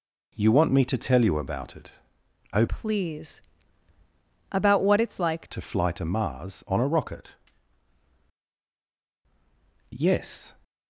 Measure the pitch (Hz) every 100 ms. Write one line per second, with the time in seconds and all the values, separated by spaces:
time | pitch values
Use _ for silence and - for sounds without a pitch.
0 | _ _ _ - 107 123 156 135 127 123
1 | - 127 110 76 69 69 64 - - -
2 | _ _ _ _ _ 104 113 - 214 214
3 | 175 156 160 - _ _ _ _ _ _
4 | _ _ _ _ _ 190 202 202 196 202
5 | 233 - 170 160 - - - 98 87 -
6 | 85 107 95 65 87 - - 98 135 156
7 | - - - _ _ _ _ _ _ _
8 | _ _ _ _ _ _ _ _ _ _
9 | _ _ _ _ _ _ _ _ _ 123
10 | 165 151 - - - - _ _